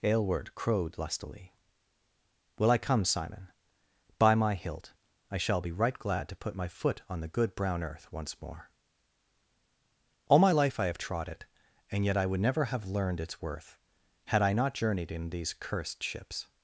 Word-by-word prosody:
Aylward 105 -3 +1
crowed 100 -8 -1
lustily. 90 0 -6 1.0
"Will 110 +3 +5
I 120 - +6
come, 120 -7 +2
Simon? 90 +2 -1 0.7
By 110 0 +8
my 110 -2 +3
hilt, 90 - -9 0.4
I - - -3
shall 90 - +1
be 85 -1 -5
right 115 +9 +1
glad 100 -4 -2
to - - -12
put - - -6
my 90 -2 -4
foot 85 - -2
on 90 - -6
the 80 - -6
good 115 +4 0
brown 90 -3 -2
earth 80 - -10
once 80 -2 -7
more. - - -13 1.6
All - - +10
my 195 0 +8
life 145 -7 +3
I 95 - +2
have 85 -2 -3
trod - - -4
it, - - -11 0.5
and 100 0 +1
yet 100 0 +2
I 95 -1 +3
would 95 0 -1
never 130 +7 +2
have 120 -5 -4
learned 95 -3 -2
its 80 0 -7
worth - - -9 0.5
had 105 -1 +4
I 100 0 +4
not 135 +5 +2
journeyed 105 - -1
in 85 0 -5
these 85 -2 -3
cursed - - -6
ships. - - -5
100 Hz, 180 wpm, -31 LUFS, 90-110 Hz, 1.6 s, All